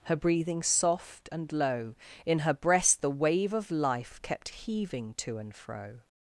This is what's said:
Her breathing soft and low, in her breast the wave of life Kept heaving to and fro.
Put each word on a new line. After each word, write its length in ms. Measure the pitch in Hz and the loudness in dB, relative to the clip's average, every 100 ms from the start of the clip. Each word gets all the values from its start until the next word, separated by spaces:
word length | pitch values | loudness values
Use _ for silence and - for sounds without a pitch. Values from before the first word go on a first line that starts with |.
Her 100 | - | -2
breathing 480 | 160 175 170 165 170 | 0 2 2 0 -2
soft 640 | - - 175 175 - - - | 0 2 4 0 -4 -18 -10
and 220 | 160 151 | -8 -4
low, 420 | 151 139 123 113 110 - - - | 0 0 0 -6 -12 -20 -8 0
in 140 | 160 | 2
her 140 | 156 | 2
breast 480 | 139 165 180 - - | 2 4 6 6 4
the 80 | 143 | 2
wave 420 | 139 151 180 196 | 2 2 4 2
of 180 | 220 208 | -2 -2
life 520 | 160 143 123 123 - | 0 2 0 -6 -14
Kept 260 | - - - | -8 -6 -6
heaving 680 | - - 214 196 127 110 113 | -10 -6 -4 -4 -6 -8 -8
to 200 | - 110 | -8 -8
and 180 | 107 | -8
fro. 440 | 101 - 110 101 117 _ _ | -12 -12 -10 -10 -14 _ _